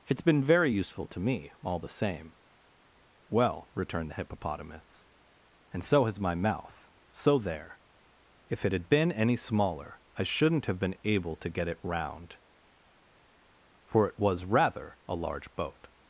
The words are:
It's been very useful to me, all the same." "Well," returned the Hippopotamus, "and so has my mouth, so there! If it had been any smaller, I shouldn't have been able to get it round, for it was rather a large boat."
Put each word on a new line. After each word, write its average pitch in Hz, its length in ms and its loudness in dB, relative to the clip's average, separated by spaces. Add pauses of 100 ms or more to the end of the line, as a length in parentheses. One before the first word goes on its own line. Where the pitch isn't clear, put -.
It's - 140 0
been 151 220 4
very 160 280 6
useful 98 380 0
to - 120 -10
me, 95 320 -2 (100)
all 90 200 -2
the - 140 -8
same." 80 420 -4 (880)
"Well," 104 480 2
returned 82 360 -4
the 73 60 -12
Hippopotamus, - 960 -10 (640)
"and 87 100 -4
so 143 220 4
has 104 160 -2
my 87 140 0
mouth, 90 560 -4 (200)
so - 280 4
there! 85 420 -6 (680)
If - 200 -4
it 92 60 2
had 87 180 -2
been 160 200 4
any 113 260 2
smaller, 95 680 -2 (120)
I 95 80 -4
shouldn't 156 440 2
have 92 120 -2
been 92 240 -2
able 92 340 0
to 82 200 -6
get 85 100 -2
it 82 160 -6
round, 85 540 -6 (1500)
for 107 240 4
it - 100 -8
was 95 340 0
rather 117 460 0 (100)
a 90 60 -6
large 78 420 -6
boat." - 340 -8 (200)